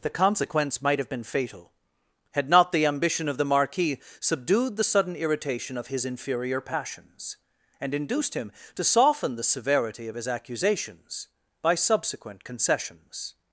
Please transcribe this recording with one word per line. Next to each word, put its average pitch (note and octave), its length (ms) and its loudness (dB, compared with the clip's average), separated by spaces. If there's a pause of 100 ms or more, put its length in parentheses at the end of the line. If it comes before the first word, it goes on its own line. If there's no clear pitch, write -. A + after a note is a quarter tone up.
The D3+ 80 -4
consequence D#3 720 0
might C#3 180 2
have B2+ 100 -4
been B2 140 -6
fatal, A2 480 -4 (600)
had C#3 180 -2
not F3 220 8
the D#3 140 4
ambition D3 420 0
of C#3 100 -2
the C#3+ 80 2
marquis C#3+ 560 2 (180)
subdued G3 580 0
the G#3+ 80 0
sudden F3+ 320 2
irritation D3 600 -2
of A#2+ 120 -6
his C3 180 -2
inferior B2+ 540 -2
passions, - 760 -8 (440)
and C3+ 140 -4
induced D3+ 400 -2
him A2+ 180 -6 (240)
to F3+ 80 -4
soften A3+ 520 4
the A2+ 80 -6
severity A#2+ 640 0
of A2 80 -8
his A#2 140 -6
accusations, A#2+ 1000 -4 (320)
by E3+ 140 2
subsequent - 680 -2
concessions. - 920 -4 (180)